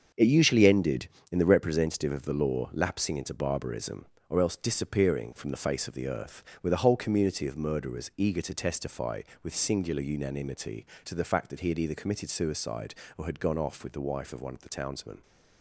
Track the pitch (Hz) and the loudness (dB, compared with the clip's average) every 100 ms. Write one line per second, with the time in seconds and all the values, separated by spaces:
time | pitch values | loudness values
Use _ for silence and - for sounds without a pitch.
0 | _ - 113 151 151 117 98 101 82 65 | _ 2 6 6 6 8 8 8 4 -2
1 | - - _ 87 87 95 85 80 80 - | -6 -18 _ 2 6 6 6 2 0 0
2 | 73 71 73 71 71 64 60 - 90 - | -4 -4 -4 0 0 0 -4 -2 -2 -2
3 | - 76 65 65 69 69 65 55 - 50 | -4 -4 -6 -4 -2 -2 -2 -8 -8 -10
4 | - _ _ 87 87 - 120 - - 101 | -14 _ _ 2 2 0 -4 -2 -2 4
5 | 95 69 57 - 71 67 73 69 - 65 | 4 4 -4 -8 -8 -4 -2 -2 -6 -6
6 | 65 58 53 - - - 87 87 123 123 | -4 -6 -8 -16 -20 -6 -2 4 4 4
7 | - 104 98 - 69 71 76 78 67 62 | 2 4 4 0 -6 -4 -2 -2 -4 -8
8 | - - 104 85 82 82 90 - - - | -10 -2 0 0 -6 -4 -4 -4 -10 -6
9 | 60 52 - - 82 - - 104 85 73 | -6 -6 -10 -12 -8 -4 0 0 0 -2
10 | 71 73 69 69 69 67 - 55 - - | -2 -2 -2 -4 -6 -8 -8 -10 -14 -18
11 | - 85 82 90 - - 90 80 80 78 | -8 -4 0 0 -2 -4 -2 0 -2 -2
12 | 98 104 - - 82 76 - 57 53 - | -4 -4 -4 -4 -2 -2 -6 -6 -8 -14
13 | - - 80 73 85 78 73 - - 73 | -18 -8 -8 -2 -2 0 -4 -6 -10 -6
14 | 69 69 69 64 65 64 - - 69 65 | -4 -4 -8 -10 -10 -12 -12 -8 -6 -8
15 | - 50 _ _ _ _ | -12 -18 _ _ _ _